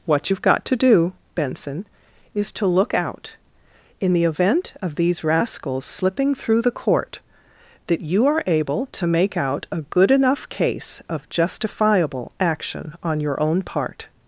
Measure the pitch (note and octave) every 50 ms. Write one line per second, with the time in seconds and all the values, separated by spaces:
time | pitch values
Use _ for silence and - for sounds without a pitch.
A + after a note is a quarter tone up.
0 | _ - D3+ D3 - - F#3+ - - G3 D3 - _ - B3+ A3+ B3+ B3+ A#3 F3
1 | E3 F3+ F#3 _ _ _ _ - D3+ C3 D#3 - - C#3+ C#3 D#3+ G#3+ _ _ _
2 | _ _ _ _ _ _ _ G#3 G#3 - - - G#3 F#3 F3 F3+ G#3 - - -
3 | F3 C3+ - - - - - _ _ _ _ _ _ _ _ _ _ _ _ _
4 | G3+ F3+ F3+ E3+ E3+ E3 D#3 - F3+ F#3+ B3 F4 - - - - G#3 E3+ D3 -
5 | E3+ F3 F3 - - D#3 D#3+ E3 A#3+ - - - - C#3+ C3 C3+ - - - -
6 | F#3 F#3+ F#3 - C4+ C#4 C#4 - - - A3 A3+ A3+ B3 - - - A3 E3+ -
7 | - _ - - _ _ _ _ _ _ _ _ - - - _ _ - E3+ -
8 | F3+ D3 F3 G3+ B3 C#4+ D4+ D#4+ - F#3+ E3 D#3 D3+ C#3 C#3+ F#3 C4 - - -
9 | F3 E3+ E3 E3 F#3 G3+ - F3+ C#3+ C3+ C3+ - - _ - E3+ C#3+ _ - F3+
10 | F#3+ G3 C4+ C4+ C4+ C4 C#4+ - - - - - F3+ C3 - - - - - -
11 | - - E3 D3 - _ - - E3 F3 - - - G#3 - - G#3+ G#3+ G#3+ F#3+
12 | E3+ C#3+ C#3 B2+ A#2+ - _ _ F#3 E3+ D#3 - - - - D3+ D3 D3+ C#3+ -
13 | - E3 D#3 D3+ D3 D3 C#3 - D3+ D#3 E3 F#3 F3+ - - D#3 B2+ B2 - -
14 | - - _ _ _